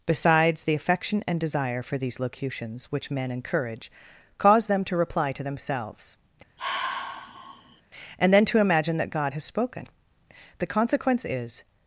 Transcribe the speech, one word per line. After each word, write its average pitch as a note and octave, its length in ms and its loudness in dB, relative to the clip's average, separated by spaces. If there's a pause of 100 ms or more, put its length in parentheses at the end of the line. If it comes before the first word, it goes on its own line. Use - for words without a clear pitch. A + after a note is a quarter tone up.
Besides, D#3+ 580 4
the D#3 100 2
affection F3+ 540 0
and E3+ 120 0
desire C3+ 440 -2
for C#3 140 -4
these B2+ 220 -4
locutions, B2 680 -6
which - 260 -6
men C3 200 -4
encourage, B2 600 -4 (460)
cause G#3+ 300 6
them G3 180 2
to F3+ 120 -2
reply E3 360 0
to C3+ 100 -8
themselves, B2+ 760 -6 (2000)
and F#3 140 4
then G#3 140 8
to A3+ 120 2
imagine E3 400 4
that A#2+ 120 -2
God C#3+ 240 -2
has D3+ 120 -6
spoken. - 440 -4 (680)
The F3 80 -2
consequence A#3+ 580 0
is A#2+ 400 -6 (220)